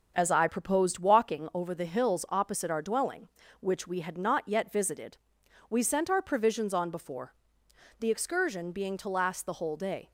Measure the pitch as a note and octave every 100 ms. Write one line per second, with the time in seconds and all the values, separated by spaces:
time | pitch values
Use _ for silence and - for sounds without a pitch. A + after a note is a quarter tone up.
0 | _ - F3 D#3+ E3 - - F#3+ F#3 -
1 | F3+ A3 A#3+ D3 D#3 F3+ F3 E3+ F3 F#3+
2 | B3+ F3 - F#3+ G3+ G3+ E3+ D#3 D#3+ B3
3 | A#3+ G2+ - _ - - F#3+ F#3 - F3+
4 | D#3+ E3 G3 C#4+ - G#3+ - G#3 F#3 C#3+
5 | A2+ - _ _ _ - - A#3 A#3+ D4
6 | E4+ F#4+ F#4+ C4 A3 A3 G#3+ F#3 F3 E3
7 | - B2+ B2+ _ _ _ _ _ - _
8 | A3+ A3 - F4 F4+ F#3 F3 F#3 G3 F#3+
9 | G#3 F#3 F#3 F#3 - E3 D#3+ D3+ F#3+ D3+
10 | -